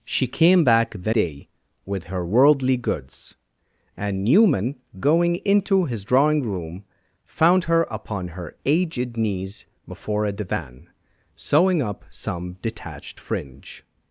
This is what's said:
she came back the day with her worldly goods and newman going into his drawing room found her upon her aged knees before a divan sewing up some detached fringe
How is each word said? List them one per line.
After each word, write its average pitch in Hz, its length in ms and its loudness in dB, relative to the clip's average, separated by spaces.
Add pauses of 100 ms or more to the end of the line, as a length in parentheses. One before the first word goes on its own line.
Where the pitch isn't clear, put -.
she - 240 -2
came 175 360 4
back 117 340 2
the 95 160 -2
day 85 380 0 (360)
with 95 200 -4
her 90 200 -4
worldly 131 520 2
goods 90 600 -6 (600)
and 98 280 -4
newman 139 520 4 (220)
going 170 380 2
into 196 480 2
his 113 200 -4
drawing 147 380 2
room 92 420 -4 (400)
found 175 400 2
her 165 200 2
upon 101 440 -6
her 85 360 -8
aged 139 520 0
knees 101 500 -2 (200)
before 104 380 -4
a 104 80 0
divan 85 560 -6 (480)
sewing 175 460 2
up 104 280 -4
some 90 520 -4
detached - 580 -8
fringe 73 680 -8 (260)